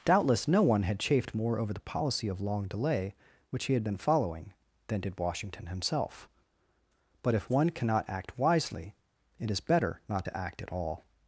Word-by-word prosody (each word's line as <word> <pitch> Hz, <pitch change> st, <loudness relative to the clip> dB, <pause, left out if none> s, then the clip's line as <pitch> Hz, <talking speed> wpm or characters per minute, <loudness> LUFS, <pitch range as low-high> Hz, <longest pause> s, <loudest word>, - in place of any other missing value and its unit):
Doubtless 170 Hz, -, +5 dB
no 185 Hz, +7 st, +6 dB
one 110 Hz, -, +5 dB
had 100 Hz, +1 st, -1 dB
chafed 125 Hz, -3 st, +2 dB
more 115 Hz, 0 st, 0 dB
over 110 Hz, -2 st, -2 dB
the 100 Hz, -, -9 dB
policy 125 Hz, -1 st, -1 dB
of 95 Hz, -1 st, -4 dB
long 100 Hz, 0 st, -2 dB
delay 105 Hz, -2 st, -1 dB, 0.4 s
which 130 Hz, -, -3 dB
he 135 Hz, -, +2 dB
had 120 Hz, -4 st, +2 dB
been 105 Hz, -2 st, -2 dB
following 100 Hz, -, +1 dB, 0.3 s
than 105 Hz, -3 st, -2 dB
did 95 Hz, -1 st, -6 dB
Washington 90 Hz, +1 st, -4 dB
himself; 90 Hz, 0 st, -2 dB, 0.9 s
but 120 Hz, -2 st, +2 dB
if 105 Hz, -, -2 dB
one 140 Hz, +6 st, +5 dB
cannot 115 Hz, -9 st, 0 dB
act 95 Hz, +6 st, -7 dB
wisely, 145 Hz, -7 st, +1 dB, 0.4 s
it 110 Hz, -, -3 dB
is 100 Hz, -, +1 dB
better 170 Hz, +8 st, +2 dB
not 95 Hz, -3 st, -2 dB
to -, -, -6 dB
act -, -, -6 dB
at -, -, -10 dB
all. 90 Hz, -3 st, -4 dB
110 Hz, 185 wpm, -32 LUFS, 95-130 Hz, 0.9 s, no